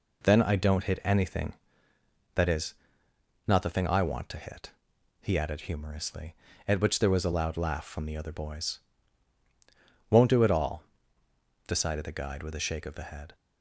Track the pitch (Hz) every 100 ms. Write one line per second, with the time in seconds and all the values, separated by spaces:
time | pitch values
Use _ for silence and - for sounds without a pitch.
0 | _ _ - 107 98 101 98 95 101 92
1 | - 101 92 82 80 - _ _ _ _
2 | _ _ _ - 87 78 - - _ _
3 | _ _ _ _ - 95 85 95 87 92
4 | 85 62 - 76 - - - _ _ _
5 | _ _ - 90 76 76 - 80 76 76
6 | - 80 78 - - - - 101 104 -
7 | 104 92 87 85 82 80 82 73 - -
8 | 78 78 78 76 76 76 - - _ _
9 | _ _ _ _ _ _ _ _ _ _
10 | _ 113 123 123 110 82 71 - _ _
11 | _ _ _ _ _ _ - - 82 76
12 | 78 73 69 69 78 78 - 80 76 -
13 | 73 73 73 - _ _